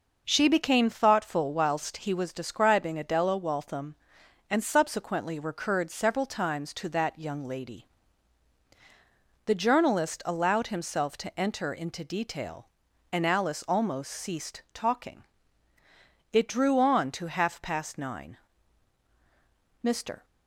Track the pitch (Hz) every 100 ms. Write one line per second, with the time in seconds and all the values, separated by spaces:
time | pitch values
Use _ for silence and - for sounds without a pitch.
0 | _ _ - - 294 311 294 254 226 -
1 | 214 214 - 175 139 156 156 151 - -
2 | - 180 175 - 165 - 220 208 170 160
3 | 147 165 180 190 170 147 - 143 147 151
4 | _ _ - _ _ 208 - 302 294 214
5 | - 180 120 160 156 - - 190 170 -
6 | 220 247 269 - 175 147 147 - 175 165
7 | 160 - 156 143 131 131 123 117 _ _
8 | _ _ _ _ _ _ _ _ - -
9 | _ _ _ _ - 196 208 285 330 190
10 | 160 - - 170 175 214 233 180 165 165
11 | 143 - - - 196 - 156 135 165 165
12 | 151 190 226 160 98 80 - _ _ _
13 | _ 175 165 190 175 151 - 190 220 135
14 | 139 - - 165 - - _ - 226 247
15 | - - _ _ _ _ _ _ _ _
16 | _ _ _ 220 220 233 269 262 269 254
17 | 135 - 170 185 170 - - 156 156 -
18 | 135 95 71 113 _ _ _ _ _ _
19 | _ _ _ _ _ _ _ _ 233 233
20 | - - _ _